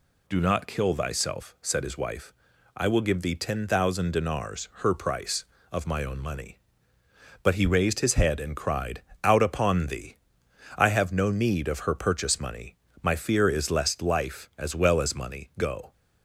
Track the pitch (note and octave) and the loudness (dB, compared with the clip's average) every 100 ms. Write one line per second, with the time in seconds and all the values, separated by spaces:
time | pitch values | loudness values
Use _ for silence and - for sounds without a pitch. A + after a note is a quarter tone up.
0 | _ _ _ F#2+ F2 G2+ - - G2+ E2 | _ _ _ 0 2 2 -2 0 0 0
1 | B1+ - - - - _ - D2 C#2 - | -2 -4 -4 -6 -12 _ -4 -4 -4 -6
2 | A#1+ A1+ - _ _ _ _ - G2+ A2+ | -6 -8 -14 _ _ _ _ -4 2 2
3 | G#2 F#2 F2 E2+ - G#2+ G#2 G2 F#2 F#2+ | 2 0 0 -4 -4 -4 0 2 2 0
4 | F2 E2 D#2+ D2+ G#1 G1+ - - G#2+ F2+ | 0 0 -2 -4 -6 -10 -12 -2 0 0
5 | - C2+ - - - _ _ F2 E2 D2+ | -2 -4 -4 -6 -8 _ _ -6 -4 -4
6 | C#2 C2+ C#2 C2 A#1 - _ _ _ _ | -4 -6 -8 -8 -12 -18 _ _ _ _
7 | _ _ - - G2 F#2+ F#2 F2+ G2+ A2 | _ _ -20 0 0 4 4 4 2 2
8 | B2+ - E2+ C#2+ D2 D2+ - C#2+ B1+ - | 2 4 2 0 -6 -6 -4 -4 -4 -10
9 | _ - G2 A2 G#2+ - G#2+ F#2 D#2 A#1 | _ -2 4 6 6 2 2 2 0 -6
10 | - - _ _ _ _ - - G#2+ G#2+ | -10 -20 _ _ _ _ -18 2 2 4
11 | F2+ F#2 G2+ G2+ A#2 F2+ C#2+ D2 - D#2 | 2 2 2 2 2 0 -2 -2 -2 0
12 | - E2 C#2 - C2 A#1 A#1+ _ _ - | -2 -2 -2 -2 -4 -8 -16 _ _ -6
13 | F2 D#2+ - A2 G2+ D#2 D2 D#2+ D2 - | -2 -2 0 4 4 2 0 0 0 -2
14 | E2+ E2 C2 - - - D2 D#2+ F2 E2 | 0 0 -2 -8 -18 -10 -8 2 4 4
15 | C2+ C#2+ B1 C2+ C#2+ - E2 A#1 - _ | 0 -4 -8 -12 -14 -4 -4 -4 -12 _
16 | _ _ | _ _